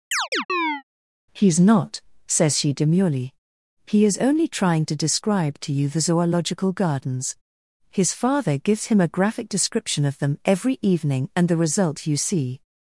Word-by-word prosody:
"He's 185 Hz, -6 st, +3 dB
not," 210 Hz, +3 st, +4 dB, 0.3 s
says 155 Hz, -7 st, +3 dB
she 145 Hz, -2 st, +1 dB
demurely. 150 Hz, -4 st, 0 dB, 0.5 s
"He 210 Hz, 0 st, +3 dB
is 205 Hz, -3 st, +3 dB
only 305 Hz, +6 st, +2 dB
trying 165 Hz, -, 0 dB
to 155 Hz, -, -4 dB
describe 160 Hz, +1 st, 0 dB
to 145 Hz, -, -5 dB
you 140 Hz, +1 st, 0 dB
the 160 Hz, +3 st, -2 dB
Zoological 175 Hz, +3 st, 0 dB
Gardens. 135 Hz, -8 st, -3 dB, 0.6 s
His 185 Hz, -5 st, +1 dB
father 250 Hz, -, 0 dB
gives 210 Hz, +9 st, -1 dB
him 220 Hz, -4 st, +3 dB
a 175 Hz, -, +3 dB
graphic 210 Hz, +7 st, -2 dB
description 195 Hz, -6 st, 0 dB
of 140 Hz, 0 st, -3 dB
them 145 Hz, +1 st, -2 dB
every 240 Hz, +8 st, +1 dB
evening, 150 Hz, -8 st, -1 dB
and 175 Hz, -1 st, +3 dB
the 170 Hz, -2 st, +1 dB
result 165 Hz, 0 st, 0 dB
you 150 Hz, -2 st, -1 dB
see." 140 Hz, -6 st, -2 dB
170 Hz, 150 wpm, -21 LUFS, 145-200 Hz, 0.6 s, not